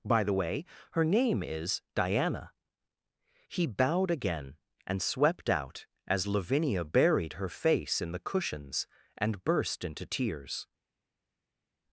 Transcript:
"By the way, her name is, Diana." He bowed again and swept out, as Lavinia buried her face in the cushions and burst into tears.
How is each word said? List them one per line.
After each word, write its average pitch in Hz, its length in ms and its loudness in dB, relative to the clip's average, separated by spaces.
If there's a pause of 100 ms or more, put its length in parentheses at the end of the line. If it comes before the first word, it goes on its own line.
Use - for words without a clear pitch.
"By 110 200 2
the 98 100 2
way, 95 320 0 (260)
her 165 140 2
name 190 380 4
is, 80 380 -4 (120)
Diana." 101 600 0 (960)
He 175 180 0
bowed 151 440 0
again 82 460 -2 (320)
and 95 140 0
swept 147 480 0
out, 73 360 -2 (220)
as 95 200 0
Lavinia 101 560 2
buried 113 500 2
her 92 160 -4
face 120 520 0
in 85 100 -2
the 85 80 -4
cushions - 680 -4 (300)
and 104 260 -2
burst 151 400 0
into 80 220 -6
tears. 78 600 -4 (1300)